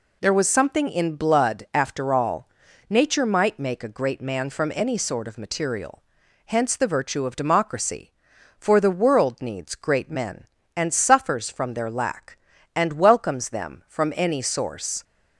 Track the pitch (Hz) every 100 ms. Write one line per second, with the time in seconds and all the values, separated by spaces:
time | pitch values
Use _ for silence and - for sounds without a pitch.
0 | _ _ 196 196 190 - 277 311 285 170
1 | 170 151 156 151 120 107 - 147 135 -
2 | 135 131 113 82 - _ _ _ _ 214
3 | 302 - 240 202 208 - 139 123 113 107
4 | 135 - 131 131 135 - 156 - 240 226
5 | - 123 113 113 107 - 143 110 82 -
6 | _ _ _ _ _ 226 254 - 240 147
7 | - 147 131 - 147 180 220 120 - 64
8 | - _ _ _ _ _ - 208 196 180
9 | 240 269 139 - 123 98 82 - - 135
10 | - 143 110 - - _ _ - 170 -
11 | - 262 - 127 - - 127 120 113 120
12 | 117 - - - _ _ _ 165 170 147
13 | 196 233 - 135 - 107 82 65 _ -
14 | 156 - 175 147 120 - 101 - - -
15 | _ _ _